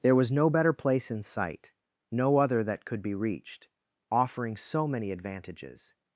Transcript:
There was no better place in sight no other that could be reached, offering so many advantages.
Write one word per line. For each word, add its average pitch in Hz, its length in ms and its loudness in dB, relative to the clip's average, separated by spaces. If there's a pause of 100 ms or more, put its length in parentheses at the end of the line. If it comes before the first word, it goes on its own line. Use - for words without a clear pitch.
There 131 140 6
was 127 160 4
no 147 180 4
better 160 240 4
place 131 380 0
in 110 100 -4
sight 90 520 -8 (400)
no 135 260 4
other 127 240 2
that 104 200 -4
could 110 180 -6
be 101 120 -4
reached, 101 560 -6 (400)
offering 120 480 0
so - 280 -4
many 117 260 -4
advantages. 90 840 -12 (200)